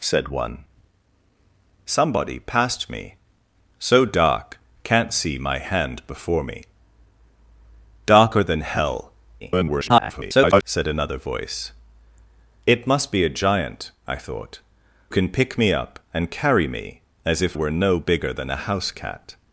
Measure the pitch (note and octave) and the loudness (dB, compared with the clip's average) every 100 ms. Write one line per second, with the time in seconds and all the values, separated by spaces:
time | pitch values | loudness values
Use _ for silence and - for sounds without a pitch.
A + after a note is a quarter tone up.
0 | - D2+ C2 C2+ A#1 A#1 - _ _ _ | 0 0 0 -6 -6 -8 -18 _ _ _
1 | _ _ _ _ _ _ _ _ - - | _ _ _ _ _ _ _ _ -6 0
2 | D#3 D3 C#3+ A#2+ - A#2+ B2 - - - | 2 0 -2 -8 -4 -2 -2 -4 -8 -10
3 | - _ _ _ _ _ _ _ - B2+ | -12 _ _ _ _ _ _ _ 4 4
4 | A#2+ F#2 D#2 A1+ - - _ _ - A2+ | 4 4 4 2 -6 -20 _ _ 0 2
5 | A2 - E2+ C2+ C2+ C2+ - F#2+ C#2+ B1 | 2 -4 -4 -4 -4 -4 -2 -2 -2 -6
6 | - - - E2 C2 - - _ _ _ | -12 -10 -2 -2 -2 -10 -18 _ _ _
7 | _ _ _ _ - - - - - - | _ _ _ _ -20 -20 -20 -20 -20 -8
8 | - G#2+ A2 A2 F2 D#2 - E2+ D2 B1 | 6 8 8 2 0 -2 -2 -2 -2 -4
9 | - _ _ - - F#2 E2 C#2+ - A#2+ | -10 _ _ -20 -4 0 0 -2 2 2
10 | - - B1 B2+ C3+ - - F2 D#2 D2+ | 2 -10 0 4 6 4 2 -4 -2 -2
11 | D2 C2+ C2+ A#1 G1+ - - - - - | -4 -4 -6 -6 -8 -10 -12 -18 -20 -20
12 | _ - - _ _ _ - A#2 B2 C#3 | _ -20 -20 _ _ _ 2 2 2 0
13 | - G2+ D#2+ C2 G2 G2 C2+ G#1 - _ | 2 0 0 2 0 0 -2 -8 -16 _
14 | - C2+ - A1+ - - _ _ _ _ | -10 -10 -8 -10 -12 -18 _ _ _ _
15 | _ G2 F#2 G#2+ B2+ - G#2+ D2 B1 - | _ 0 0 0 -2 2 2 2 -2 -14
16 | _ D#2+ E2+ - D3 A#2 C#2+ A1+ G1+ - | _ -4 -4 -2 2 2 2 -4 -10 -16
17 | _ _ E2+ D#2 F2+ D2+ D2+ D#2+ G2 F2 | _ _ -2 0 0 0 -2 0 2 2
18 | D2+ E2 C#2+ B1+ C2 C2+ - G2+ - - | 2 0 0 -6 -6 -6 -4 -4 -4 -8
19 | - G1+ - - _ | -12 -12 -18 -20 _